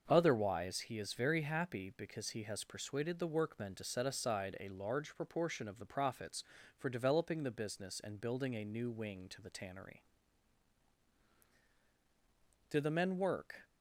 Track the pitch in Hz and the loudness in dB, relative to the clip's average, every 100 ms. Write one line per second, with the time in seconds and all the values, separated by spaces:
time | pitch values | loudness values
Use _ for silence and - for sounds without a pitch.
0 | - 156 170 117 101 87 90 - - 113 | 10 10 10 8 4 2 0 -4 -4 -4
1 | 101 - 127 165 147 156 180 101 95 - | -4 0 2 2 0 -2 -2 -4 -6 -8
2 | 101 - - 117 107 101 - 101 - 139 | -8 -6 -6 -6 -4 -6 -6 -10 -4 -2
3 | 156 175 175 156 156 - 101 92 - - | -2 -2 0 2 0 -2 -8 -6 -4 0
4 | 135 - 123 104 95 - 98 95 101 139 | 0 0 2 2 0 -4 -8 -6 -2 -2
5 | 151 - 165 165 165 - 107 107 104 - | -2 -8 -4 0 0 -2 -6 -6 -6 0
6 | 139 - - - - - - _ 139 120 | 0 0 -8 -8 -10 -20 -20 _ -2 2
7 | 131 156 165 160 135 110 104 - 95 - | 4 4 4 0 -2 -2 -4 -4 -8 -8
8 | 107 104 117 127 131 113 104 110 120 113 | -8 -4 -2 0 0 -2 -2 -2 -2 -2
9 | 107 92 92 - 104 - 95 92 95 - | -4 -6 -10 -12 -12 -10 -10 -10 -14 -16
10 | _ _ _ _ _ _ _ _ _ _ | _ _ _ _ _ _ _ _ _ _
11 | _ _ _ _ _ _ _ _ _ _ | _ _ _ _ _ _ _ _ _ _
12 | _ _ _ _ _ _ _ 151 151 160 | _ _ _ _ _ _ _ 0 2 2
13 | 185 185 190 101 - - - _ | 2 2 0 0 -4 -18 -18 _